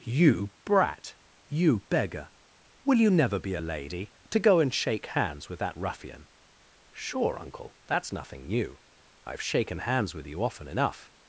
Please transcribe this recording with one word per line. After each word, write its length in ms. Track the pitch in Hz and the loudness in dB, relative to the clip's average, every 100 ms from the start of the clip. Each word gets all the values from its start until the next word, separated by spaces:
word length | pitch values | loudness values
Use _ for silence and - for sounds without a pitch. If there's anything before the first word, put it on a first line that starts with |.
You 460 | - 127 170 92 101 _ | -2 6 6 6 -2 _
brat! 480 | - 202 101 71 - - _ _ _ | 2 2 2 -2 -16 -20 _ _ _
You 360 | 147 170 107 - | 2 4 4 0
beggar! 380 | 165 98 82 73 _ _ _ _ _ | -2 0 -6 -12 _ _ _ _ _
Will 140 | 269 240 | 2 4
you 140 | 220 | 6
never 260 | 185 120 98 | 6 4 2
be 160 | 98 | -2
a 80 | 90 | -4
lady? 540 | 82 78 71 90 104 _ _ | -4 -6 -6 -8 -10 _ _
To 100 | 226 | 4
go 220 | 208 180 | 6 6
and 120 | 139 | 4
shake 340 | - - 110 - | 0 -2 -2 -2
hands 420 | 151 98 73 - | -2 -2 -4 -12
with 100 | 87 | -6
that 160 | 98 | -6
ruffian!" 540 | - 92 - 67 - 71 _ _ _ _ _ _ | -4 -6 -6 -14 -16 -20 _ _ _ _ _ _
"Sure, 480 | - - 262 226 - | -12 -8 -2 -2 -2
uncle, 380 | - - - _ - | -10 -14 -16 _ -4
that's 240 | 170 - | -4 -4
nothing 340 | 85 - 67 | -10 -10 -14
new; 360 | 69 113 73 67 _ _ _ _ | -4 -2 -2 -8 _ _ _ _
I 60 | - | -14
have 100 | 65 | -10
shaken 380 | - 139 113 87 | -4 -2 -2 -4
hands 340 | - 127 95 | -2 -2 -2
with 140 | 78 71 | -4 -10
you 160 | 78 | -4
often 240 | 117 - 67 | -4 -4 -8
enough!" 460 | 92 139 - - _ | -2 -2 -4 -20 _